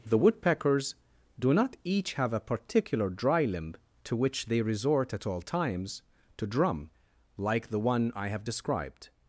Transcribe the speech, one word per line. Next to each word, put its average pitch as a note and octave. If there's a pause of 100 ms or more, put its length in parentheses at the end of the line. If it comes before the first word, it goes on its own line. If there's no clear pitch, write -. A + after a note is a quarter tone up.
The A2+
woodpeckers C#3+ (440)
do B2+
not A#3+
each F#3+
have B2
a A2
particular A2+
dry C#3
limb E2+ (280)
to -
which B2+
they A#2
resort B2
at G#2+
all F2+
times G2+ (360)
to G#2+
drum, G#2 (480)
like A2
the G#2+
one A#2
I G2+
have G#2+
described. A2 (200)